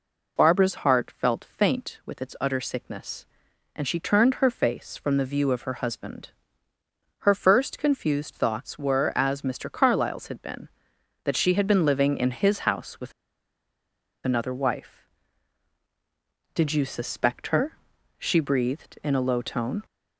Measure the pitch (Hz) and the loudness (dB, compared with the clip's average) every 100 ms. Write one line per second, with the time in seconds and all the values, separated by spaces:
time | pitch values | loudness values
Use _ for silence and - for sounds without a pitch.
0 | _ _ _ - 156 180 190 - 143 127 | _ _ _ 4 4 6 2 2 2 2
1 | 123 _ 127 117 - _ 214 254 - - | 0 _ -2 -2 -8 _ 0 2 -4 -14
2 | - - 131 - 135 131 - 120 _ 101 | -14 -10 -10 -4 -2 -2 -4 -8 _ -12
3 | - - _ _ _ _ _ - 143 170 | -10 -16 _ _ _ _ _ -8 -4 -4
4 | - 202 240 - 262 - 120 120 - - | 2 4 4 4 0 2 -2 -2 -12 -6
5 | 143 139 131 143 139 123 - 127 120 - | 0 0 0 0 0 -2 -4 -4 -6 -6
6 | - - - _ _ _ _ _ _ _ | -12 -14 -16 _ _ _ _ _ _ _
7 | _ _ - 196 185 214 269 - 294 277 | _ _ 2 4 4 4 2 -2 0 0
8 | 156 143 147 _ 120 107 - - 139 135 | 0 -2 -4 _ -2 -2 -10 -6 -2 0
9 | 147 - 135 143 127 - 143 - 254 185 | 0 0 0 0 -4 -6 -10 2 2 4
10 | 120 - - 127 - - 151 _ _ _ | 0 -4 -8 -10 -10 -12 -14 _ _ _
11 | _ _ - 135 180 180 196 196 151 135 | _ _ -4 0 0 0 2 2 2 2
12 | 139 143 131 123 196 208 - 98 - - | 2 2 -2 0 0 0 -2 -4 -8 -14
13 | 123 _ _ _ _ _ _ _ _ _ | -14 _ _ _ _ _ _ _ _ _
14 | _ _ 131 123 127 127 135 - - _ | _ _ -2 -2 -2 -2 -2 -4 -12 _
15 | _ _ _ _ _ _ _ _ _ _ | _ _ _ _ _ _ _ _ _ _
16 | _ _ _ _ _ - 151 151 135 - | _ _ _ _ _ -2 0 0 -2 -6
17 | - - 123 - - - 294 _ _ _ | -10 0 0 0 -2 0 0 _ _ _
18 | _ _ - 170 147 135 123 147 - - | _ _ 0 0 2 0 0 -4 -10 -8
19 | 151 135 127 123 - 123 117 - - _ | -2 0 0 -2 -2 -4 -4 -6 -8 _
20 | _ | _